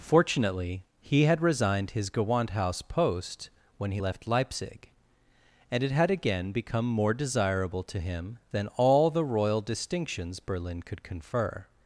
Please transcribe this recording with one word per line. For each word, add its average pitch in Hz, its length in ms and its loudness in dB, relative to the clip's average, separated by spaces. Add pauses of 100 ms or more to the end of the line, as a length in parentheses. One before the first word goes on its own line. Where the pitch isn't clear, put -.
Fortunately 92 800 2 (160)
he 143 240 2
had 160 180 4
resigned 107 500 2
his 101 180 -4
Gewandhaus 107 720 0
post - 680 -2 (280)
when 101 140 -4
he 101 100 -2
left 98 300 -4
Leipzig - 640 -4 (840)
and 123 120 0
it 135 80 0
had 165 200 4
again 98 420 0
become 117 320 -2
more 110 280 2
desirable 95 720 0
to - 160 -8
him 90 400 -6 (140)
than 104 240 -2
all 139 340 4
the 160 140 0
royal 107 360 2
distinctions 104 760 -6
Berlin 87 420 -6
could - 220 -12
confer. - 640 -6 (180)